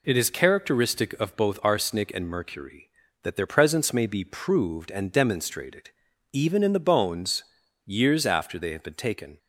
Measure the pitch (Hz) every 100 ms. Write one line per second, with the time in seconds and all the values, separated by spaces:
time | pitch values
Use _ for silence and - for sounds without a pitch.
0 | - 127 117 - 175 196 - 127 120 -
1 | - - 104 - 104 95 104 104 - 110
2 | 104 95 87 87 85 - 69 - _ _
3 | _ _ 95 - 95 - 147 160 - 123
4 | 113 101 90 - - 190 92 80 82 98
5 | 98 139 127 90 - - - - - _
6 | _ _ _ 139 156 202 202 196 160 156
7 | 95 85 92 - - _ _ _ - 101
8 | 131 156 131 85 - 90 85 78 - 76
9 | 120 101 71 76